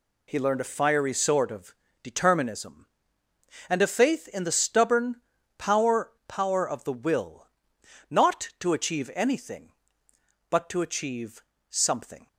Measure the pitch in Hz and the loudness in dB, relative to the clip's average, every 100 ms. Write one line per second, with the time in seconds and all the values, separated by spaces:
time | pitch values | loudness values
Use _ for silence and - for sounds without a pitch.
0 | _ _ _ 147 135 131 123 - 147 151 | _ _ _ -2 0 -2 -4 0 2 2
1 | 139 123 - 147 120 107 - _ _ _ | 0 0 2 2 0 -6 -16 _ _ _
2 | 127 - 180 175 123 104 95 73 - _ | -12 0 2 4 0 -6 -14 -16 -20 _
3 | _ _ _ _ _ - - 180 196 - | _ _ _ _ _ -20 -4 0 0 4
4 | 262 320 - 196 170 - - 220 226 240 | 4 4 -6 -6 -2 0 2 2 4 2
5 | 247 233 _ _ _ _ - 214 233 226 | 0 -8 _ _ _ _ 0 4 4 2
6 | - _ - - 196 190 170 139 - 123 | -2 _ -14 -4 -2 0 -2 -4 -6 -4
7 | 139 143 87 - _ _ _ _ _ - | -2 -2 -2 -14 _ _ _ _ _ -20
8 | _ 160 320 - - _ 180 151 - 156 | _ 2 2 2 -14 _ -2 0 -2 -4
9 | 127 175 240 262 - 98 - _ _ _ | -6 -4 -2 -2 -6 -16 -16 _ _ _
10 | _ _ _ _ _ 170 170 175 165 - | _ _ _ _ _ -2 -2 -4 -4 -6
11 | 143 123 110 - _ _ _ - - 127 | -6 -8 -10 -14 _ _ _ -2 0 -2
12 | - - _ | -6 -20 _